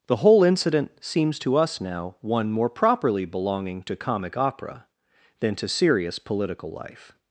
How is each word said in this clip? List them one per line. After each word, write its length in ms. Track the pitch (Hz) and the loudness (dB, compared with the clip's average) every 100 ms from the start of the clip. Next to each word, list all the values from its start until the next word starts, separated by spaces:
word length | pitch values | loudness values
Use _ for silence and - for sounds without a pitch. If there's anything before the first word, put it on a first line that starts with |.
| - | -2
The 100 | 117 | 4
whole 260 | 180 220 | 8 8
incident 480 | 180 185 170 151 131 _ | 6 4 2 0 -2 _
seems 400 | - 165 156 147 | -4 0 0 0
to 160 | 139 | 0
us 240 | 139 160 - | 2 0 -2
now 360 | 92 87 90 - | -6 -6 -8 -10
one 300 | 107 117 107 | -2 -2 0
more 180 | 110 117 | 0 -2
properly 560 | - 220 208 139 101 | 2 2 2 0 0
belonging 580 | 90 92 95 98 95 92 | -4 -4 -2 -4 -6 -10
to 120 | - | -8
comic 400 | 95 - 110 90 | -8 -4 -4 -4
opera 520 | 123 135 - - 127 _ _ _ _ _ _ | -2 -4 -4 -14 -14 _ _ _ _ _ _
than 160 | 110 | -4
to 120 | 95 101 | -2 -6
serious 520 | - 180 113 87 - | 0 2 2 -2 -8
political 520 | - 104 98 90 82 | -6 -4 -4 -6 -10
life. 420 | 90 - - - _ _ | -12 -14 -18 -20 _ _